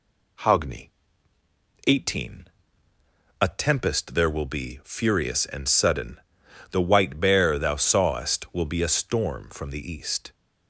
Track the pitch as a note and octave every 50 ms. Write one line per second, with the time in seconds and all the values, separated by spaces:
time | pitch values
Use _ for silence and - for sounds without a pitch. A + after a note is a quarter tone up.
0 | _ _ _ _ _ _ _ - - A2 G2+ E2+ D2+ C2+ A#1 A1 - _ _ _
1 | _ _ _ _ _ _ _ _ _ _ _ _ _ _ _ _ - - C#3 C#3
2 | - - - D2+ B1+ - G#1+ - - - _ _ _ _ _ _ _ _ _ _
3 | _ _ _ _ _ _ _ _ G2+ F2 - - - D3+ D3 B2+ - E2+ C#2+ -
4 | - - - F2 E2+ D#2+ D2+ D#2 D2+ C2+ D2+ C#2+ C2 B1 B1+ - _ - - -
5 | A2+ A2 G#2 E2+ C2+ A#1+ B1 - - - - C#2+ C#2 - - - - F2 D#2 -
6 | A#1 A#1 D2 - _ _ _ _ _ _ - - - - - F#2+ F2+ F2 G2+ G2+
7 | G2 D2 C2+ D2+ F#2 F#2+ G2 F#2+ F2+ D#2+ D2+ C#2+ D2+ D2+ D2 D2 - - - G2+
8 | F#2 D#2+ C2 A#1+ - - - - - - - F2+ E2 D2 D#2+ E2 E2+ E2 - -
9 | - _ - A#2 G#2+ D#2+ C2 G#1+ G1+ - - - - C#2+ C#2 D2 - - E2 D2
10 | - - - - _ - _ _ _ _ _ _ _